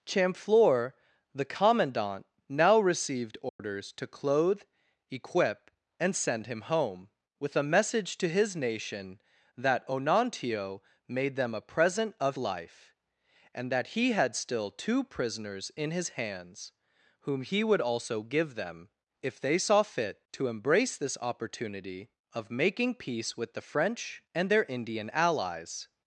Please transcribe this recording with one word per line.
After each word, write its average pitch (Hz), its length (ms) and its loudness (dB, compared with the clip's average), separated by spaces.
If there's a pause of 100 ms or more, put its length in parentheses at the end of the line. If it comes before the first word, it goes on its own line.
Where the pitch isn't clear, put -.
Champfleur, 185 880 4 (400)
the 135 120 -2
commandant, 131 800 2 (240)
now 170 300 6
received 143 640 0
orders 101 520 -8
to - 140 -8
clothe, 160 560 0 (460)
equip, 131 640 0 (280)
and 185 160 2
send 113 320 -2
him 117 140 -8
home, 107 480 -2 (300)
with 143 160 -6
a 147 80 4
message 190 540 0
to 180 120 0
his 196 260 2
nation 107 680 -6 (340)
that 127 320 0
Onontio 131 960 -2 (260)
made 131 280 -2
them 123 180 0
a 107 80 -4
present 185 580 0
of 139 180 0
life, 92 580 -8 (600)
and 127 180 -6
that 127 160 0
he 247 240 0
had 139 240 2
still 110 340 -4
two 254 340 -2
prisoners 107 720 -6
in 151 160 -4
his 175 180 -4
hands, 92 600 -10 (480)
whom 135 220 -4
he 196 220 0
would 208 180 4
also 120 400 -2
give 139 320 -2
them, 87 340 -10 (340)
if - 180 -6
they 151 180 2
saw 208 240 4
fit 110 380 -4 (120)
to 135 160 -2
embrace 139 480 2
this 139 240 -6
opportunity 101 920 -8 (220)
of 110 180 -8
making 202 440 0
peace 117 420 -6
with 117 180 -6
the 107 80 -8
French - 600 -2 (120)
and 180 160 0
their 214 140 6
Indian 110 460 -6
allies. 107 800 -2 (200)